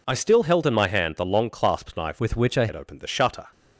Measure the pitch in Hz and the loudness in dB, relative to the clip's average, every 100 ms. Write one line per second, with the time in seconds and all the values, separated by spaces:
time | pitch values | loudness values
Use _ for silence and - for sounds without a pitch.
0 | - 127 - 226 156 175 151 110 98 101 | -6 -4 4 4 4 2 4 2 2 2
1 | 82 80 90 104 117 - 107 80 - - | -2 -2 0 2 0 0 0 0 -6 -6
2 | 80 - 117 117 123 139 113 76 - 67 | -6 -4 -4 0 0 2 -2 -4 -14 -14
3 | - - 123 - - _ _ | -10 0 -2 -2 -18 _ _